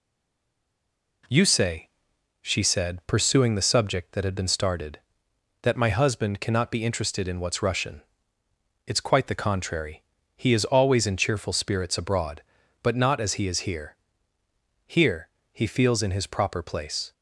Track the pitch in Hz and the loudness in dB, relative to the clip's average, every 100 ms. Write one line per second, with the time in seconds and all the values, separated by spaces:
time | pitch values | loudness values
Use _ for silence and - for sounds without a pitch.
0 | _ _ _ _ _ _ _ _ _ _ | _ _ _ _ _ _ _ _ _ _
1 | _ _ _ 131 196 - 95 80 - _ | _ _ _ 4 4 4 2 -2 -14 _
2 | _ _ _ _ - - 98 - 87 87 | _ _ _ _ -4 0 0 0 -2 -6
3 | - 113 - 139 120 104 - 123 104 92 | -2 0 4 4 4 2 2 2 0 -4
4 | - - 95 95 92 - 98 87 78 73 | -4 -4 -4 -2 -2 0 -2 -2 -8 -14
5 | _ _ _ _ _ _ 123 120 117 98 | _ _ _ _ _ _ -2 2 0 2
6 | 143 117 107 101 - 113 117 123 113 - | 2 0 -4 -4 -2 0 0 -2 -2 -2
7 | 110 - 92 90 87 - 98 85 - 73 | -4 -4 -4 -4 -4 -2 -2 -2 -6 -12
8 | _ _ _ _ _ _ _ _ - 107 | _ _ _ _ _ _ _ _ -6 -6
9 | - 139 - 101 107 95 - 82 78 78 | 2 2 2 -2 0 -2 -4 -6 -8 -12
10 | _ _ _ _ 127 113 107 135 135 127 | _ _ _ _ 2 2 4 4 6 4
11 | 104 95 - 104 - - - 95 90 - | 2 0 -2 -2 -2 -4 -2 -2 -2 -6
12 | 87 95 78 73 _ _ _ _ 120 120 | 0 -2 -2 -8 _ _ _ _ -2 2
13 | 127 139 104 - 95 87 - 80 76 _ | 0 2 -2 -2 -2 -2 -4 -8 -10 _
14 | _ _ _ _ _ _ _ _ _ - | _ _ _ _ _ _ _ _ _ 2
15 | 147 82 - _ _ - 113 - 127 113 | 2 0 -10 _ _ -4 -2 2 2 2
16 | 104 98 - - 98 87 - 85 76 - | -2 -4 -4 -2 -2 -2 -6 -8 -6 -8
17 | - _ | -8 _